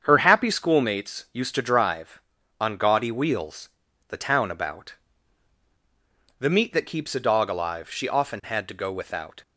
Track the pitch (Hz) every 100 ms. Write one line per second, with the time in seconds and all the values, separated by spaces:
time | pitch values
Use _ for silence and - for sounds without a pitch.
0 | - 147 156 214 233 - 170 156 117 101
1 | - - - 123 127 - 117 123 101 82
2 | 82 - _ _ _ _ 110 101 107 107
3 | 117 117 156 113 78 - - _ _ _
4 | _ 90 - 139 101 82 78 80 - -
5 | _ _ _ _ _ _ _ _ _ _
6 | _ _ _ _ 135 190 226 165 151 160
7 | 151 131 120 110 101 90 85 82 80 -
8 | 135 139 143 107 - 110 92 92 95 92
9 | - 85 78 - _